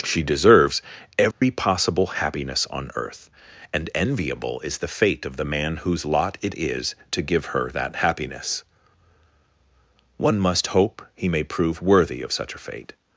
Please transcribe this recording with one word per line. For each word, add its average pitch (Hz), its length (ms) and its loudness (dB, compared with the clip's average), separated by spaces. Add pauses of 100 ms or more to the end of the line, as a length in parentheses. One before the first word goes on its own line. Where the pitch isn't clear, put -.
She - 200 -2
deserves 73 580 6 (360)
every 110 340 2
possible 92 560 0
happiness 71 640 -4
on 69 240 -8
earth, - 340 -10 (420)
and 78 220 -4
enviable 65 680 -2
is 76 180 -6
the - 80 -4
fate - 380 0
of 67 120 -8
the 76 80 -2
man 76 340 -2
whose 85 280 -2
lot 78 360 0
it 101 140 -4
is 64 400 -4 (160)
to 95 100 -2
give 78 240 0
her 64 260 -2
that 65 240 -4
happiness! - 680 -2 (1500)
One 110 240 2
must 90 280 2
hope 98 340 4 (140)
he 95 120 -2
may 78 160 2
prove 80 380 -2
worthy 82 400 4
of - 120 -6
such - 220 -6
a - 40 -16
fate. - 360 -14 (220)